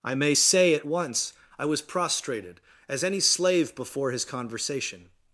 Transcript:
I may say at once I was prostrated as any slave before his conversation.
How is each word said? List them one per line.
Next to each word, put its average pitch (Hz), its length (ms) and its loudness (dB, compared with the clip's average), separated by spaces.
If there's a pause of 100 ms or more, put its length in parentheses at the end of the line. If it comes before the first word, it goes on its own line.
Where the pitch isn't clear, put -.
I 127 120 -2
may 143 200 2
say 180 420 6
at 147 120 -4
once 147 480 -4 (240)
I 135 80 -6
was 147 160 0
prostrated 117 800 -4 (280)
as 139 160 -4
any 196 160 -2
slave 175 540 2
before 135 360 -4
his 123 140 -4
conversation. 117 880 -6 (220)